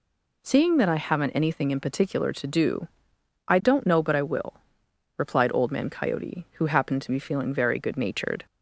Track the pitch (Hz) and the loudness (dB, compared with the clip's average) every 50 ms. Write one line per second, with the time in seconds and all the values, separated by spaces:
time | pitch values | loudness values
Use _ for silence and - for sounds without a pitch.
0 | _ _ _ _ _ _ _ _ _ - - 277 320 349 339 294 220 175 160 156 | _ _ _ _ _ _ _ _ _ 2 4 4 6 6 4 4 4 4 2 0
1 | - - 160 147 147 131 - 143 156 160 165 _ 147 139 139 139 - 147 - - | 0 0 0 0 0 0 0 0 0 0 0 _ -2 -2 -2 -2 -4 -4 0 0
2 | 196 - - - - - - - - 143 151 165 160 120 60 - - - _ _ | -2 0 0 -2 -2 -2 -4 -4 -8 -2 0 2 2 2 0 -2 -8 -10 _ _
3 | _ _ _ _ _ _ _ _ _ - 180 185 - 247 269 285 - 185 170 165 | _ _ _ _ _ _ _ _ _ 2 2 4 6 4 2 4 2 2 2 2
4 | 156 160 147 143 143 156 143 - - - _ - _ _ _ _ _ _ _ _ | 2 0 0 0 0 -2 -4 -4 -4 -8 _ -16 _ _ _ _ _ _ _ _
5 | _ _ _ - 147 - - 131 123 123 - 123 127 117 131 131 - - - - | _ _ _ -6 -6 0 2 2 2 2 2 0 0 0 -2 -4 -4 -6 -6 -4
6 | - - - - - - - 175 170 _ _ - 160 151 143 143 131 - 135 135 | -4 -2 -2 -4 -6 -8 -10 -12 -14 _ _ -4 -2 2 2 0 2 2 -4 -4
7 | - - 131 139 - - 151 139 127 131 139 139 123 120 123 123 - 110 - 127 | -2 -4 -4 -4 -4 -4 -4 -4 -2 -2 -2 0 0 0 0 -2 -4 -4 -4 -2
8 | 123 95 - - - - 50 - - _ _ _ | -4 -4 -4 -4 -4 -6 -6 -8 -10 _ _ _